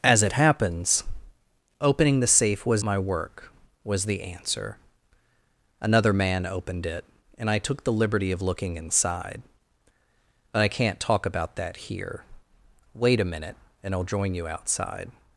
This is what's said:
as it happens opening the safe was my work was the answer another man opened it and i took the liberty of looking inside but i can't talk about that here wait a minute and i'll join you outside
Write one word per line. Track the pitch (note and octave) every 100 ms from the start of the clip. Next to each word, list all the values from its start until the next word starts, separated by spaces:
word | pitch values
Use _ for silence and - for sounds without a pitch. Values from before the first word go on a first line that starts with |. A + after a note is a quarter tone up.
as | C3 A2+
it | G#2
happens | B2+ D#3 - G2+ E2 F2 - - - - _ _ _ _ _
opening | C#3+ C#3+ D3+ C3+
the | A#2+
safe | - A2 G2+
was | A#2+ A2
my | G#2+ G2
work | F#2+ F2 - - - _ _ _
was | - G2
the | G2 F#2+
answer | F#2 F2+ - - - - _ _ _ _ _ _ _ _ _ _
another | G#2+ A2 G#2+
man | G2 F#2+ F#2
opened | F#2 F#2 - F2
it | E2+ E2+ - _ _ -
and | A2
i | G#2+
took | - C3+
the | -
liberty | A2 A2 G#2 F#2+
of | F#2
looking | F#2 F2+ F#2+ E2
inside | E2 - F2+ F2 - - - _ _ _ _ _ _ _ _ _ _
but | A2
i | G#2
can't | - A#2 -
talk | - G#2
about | F#2+ E2+ E2 -
that | F2 -
here | - F#2+ F#2+ - - - _ _ _ _ _
wait | A#2 A#2+ A#2+
a |
minute | F#2 D#2+ E2+ - _ _
and | G2
i'll | F#2
join | F2+ G2+ G2
you | F2+ E2
outside | E2 - - - - F2+ - _